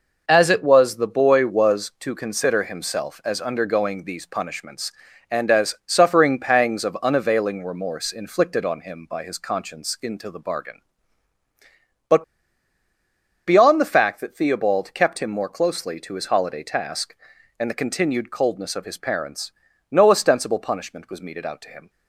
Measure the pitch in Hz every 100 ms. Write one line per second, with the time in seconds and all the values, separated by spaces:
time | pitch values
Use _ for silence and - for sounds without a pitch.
0 | _ _ - 165 170 185 143 135 127 110
1 | 113 131 135 135 127 101 107 104 101 _
2 | 135 120 117 104 - 113 95 92 82 92
3 | 71 - 117 101 123 123 110 107 101 95
4 | 87 87 - 107 87 - 76 69 - _
5 | - _ _ 120 117 110 104 - - -
6 | 170 165 151 131 - 123 120 110 104 87
7 | 131 143 113 113 104 98 90 87 95 78
8 | - 113 101 - 170 123 98 80 92 82
9 | 82 82 85 92 - 98 - 80 71 -
10 | 120 101 107 85 82 80 67 50 _ _
11 | _ _ _ _ _ _ _ _ _ _
12 | _ 160 - _ _ _ _ _ _ _
13 | _ _ _ _ - 180 254 311 277 147
14 | 104 - - _ 151 123 107 98 95 -
15 | 165 - 120 104 95 - 175 165 92 82
16 | - 92 - 107 90 76 78 131 76 76
17 | - _ _ _ _ _ 117 - 127 -
18 | 170 120 110 - 127 95 95 101 92 -
19 | - 92 71 - - _ _ _ _ 151
20 | 208 202 - 123 113 107 - 98 - 85
21 | - 87 90 80 80 76 - 80 80 _